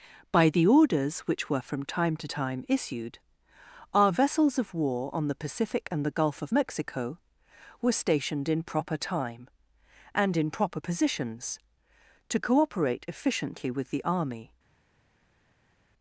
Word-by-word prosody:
By 165 -4 +7
the 170 +2 +4
orders 190 - +5
which 165 - -3
were 140 -3 0
from 140 +2 -6
time 170 +2 -1
to 155 -1 -9
time 130 -3 -4
issued, 125 - -2 0.7
our 200 -1 +6
vessels 280 - +3
of 210 -7 -2
war 135 -4 -2
on 155 -3 -1
the 140 - -2
Pacific 210 - -3
and 150 -4 -2
the 150 - 0
Gulf 155 -2 -1
of 225 - -4
Mexico 155 - -2 0.6
were 245 0 +3
stationed 150 - +2
in 160 +1 +1
proper 155 -1 -3
time 125 -3 -5 0.7
and 200 -3 +2
in 155 -1 +1
proper 180 -2 -2
positions 150 - -2 0.7
to 225 - +1
cooperate 245 - +2
efficiently 175 - -3
with 130 +1 -5
the 145 - -4
Army. 135 - -3
155 Hz, 140 wpm, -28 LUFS, 140-200 Hz, 0.7 s, By